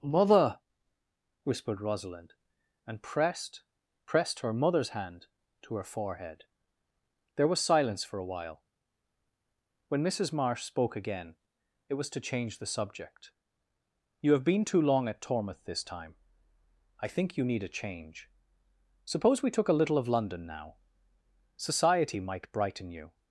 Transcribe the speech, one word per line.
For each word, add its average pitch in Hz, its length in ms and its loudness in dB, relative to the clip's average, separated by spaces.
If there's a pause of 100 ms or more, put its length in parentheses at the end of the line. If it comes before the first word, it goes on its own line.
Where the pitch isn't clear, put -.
"Mother!" 170 580 6 (840)
whispered 117 360 -2
Rosalind, 92 540 -6 (540)
and 113 160 -12
pressed - 600 -2 (440)
pressed - 320 0
her 117 120 -2
mother's 143 380 2
hand 90 380 -8 (340)
to - 140 -8
her 101 80 -4
forehead. 90 640 -8 (880)
There 147 120 4
was 175 120 0
silence 139 440 2
for - 140 -8
a 92 80 -6
while. 85 380 -10 (1300)
When 143 140 0
Missus 185 300 -2
Marsh 127 300 0
spoke - 320 -2
again 92 400 -6 (520)
it 143 80 -4
was 143 140 -6
to - 100 -6
change 120 380 -4
the - 80 -10
subject. - 680 -8 (920)
"You 147 100 6
have 139 120 6
been 190 220 4
too 180 160 4
long 135 260 4
at 107 140 -6
Tormouth 107 440 -4
this - 180 -6
time. 82 320 -12 (840)
I 110 80 -6
think - 300 -2
you 131 80 0
need 117 180 0
a 92 60 -8
change. 85 600 -12 (760)
Suppose 240 380 2
we 262 80 0
took - 180 0
a 156 100 4
little 151 200 4
of 120 80 -2
London 95 400 -2
now? 78 300 -12 (800)
Society 160 640 2
might 95 320 -6
brighten 98 380 -2
you." 80 220 -12 (200)